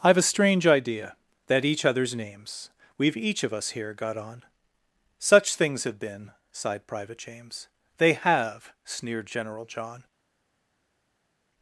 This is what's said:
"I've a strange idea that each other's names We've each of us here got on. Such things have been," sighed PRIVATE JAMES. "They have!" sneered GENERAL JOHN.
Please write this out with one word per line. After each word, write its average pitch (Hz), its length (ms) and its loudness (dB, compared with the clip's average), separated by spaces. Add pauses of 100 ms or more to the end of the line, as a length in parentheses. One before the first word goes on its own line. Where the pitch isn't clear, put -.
"I've 180 140 8
a 180 100 2
strange 196 380 2
idea 120 500 2 (320)
that 131 180 2
each 147 180 0
other's 127 320 0
names 104 540 -14 (280)
We've 151 200 2
each 214 260 -2
of 110 100 -4
us 107 160 -6
here 107 240 -10
got 110 240 -6
on. 110 260 -14 (760)
Such - 380 4
things 143 300 -2
have 110 140 -6
been," 104 320 -12 (200)
sighed 104 340 -6
PRIVATE 107 320 -10
JAMES. 117 520 -18 (280)
"They 160 160 6
have!" 117 580 0 (140)
sneered 117 420 -8
GENERAL 110 380 -8
JOHN. 117 400 -12 (1600)